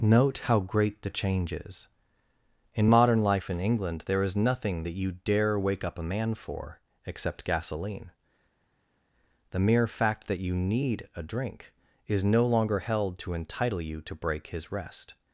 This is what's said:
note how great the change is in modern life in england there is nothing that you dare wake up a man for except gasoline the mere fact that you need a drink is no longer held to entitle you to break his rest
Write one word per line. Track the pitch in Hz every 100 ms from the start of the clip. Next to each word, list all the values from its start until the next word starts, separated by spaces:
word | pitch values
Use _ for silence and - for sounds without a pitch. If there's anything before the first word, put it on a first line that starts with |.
note | 107 113 139 -
how | - 110
great | 95 107 107 -
the | 98
change | - 98 95 85
is | 78 - - - _ _ _ _ _ _ _ _
in | - 107
modern | 117 123 113
life | 104 98 -
in | 87
england | 98 117 92 82 -
there | 95
is | 98
nothing | 98 113 127 107 85
that | 80
you | 87 95 90
dare | - 104 107 104
wake | 98 98
up | 90 -
a | 82
man | 98 110
for | 110 - 73 - - _ _
except | - - 85 -
gasoline | - 82 - 78 98 95 92 _ _ _ _ _ _ _ _ _ _ _ _ _ _
the | 92
mere | 98 117 117
fact | - 110 107 -
that | 92
you | 92
need | 90 92 113 139 107 -
a | -
drink | 78 117 131 - - _ _ _ -
is | 104
no | 98 113 120
longer | 117 110 101
held | - 110 98 90
to | -
entitle | 85 80 - 123 95
you | 80 78
to | -
break | 80 85 76 -
his | 85 -
rest | 101 82 - - - _